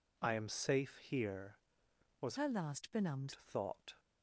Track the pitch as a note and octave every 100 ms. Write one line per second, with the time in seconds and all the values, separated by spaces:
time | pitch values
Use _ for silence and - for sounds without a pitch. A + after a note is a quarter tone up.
0 | _ _ A#2+ A2 A2 - - C#3 C#3 -
1 | - C#3 G#2+ F#2+ G2 - _ _ _ _
2 | _ _ - - D4 A3 D#3 C#3 - A3
3 | F#3 C3+ C3+ - - A#2 G2 - - -
4 | _ _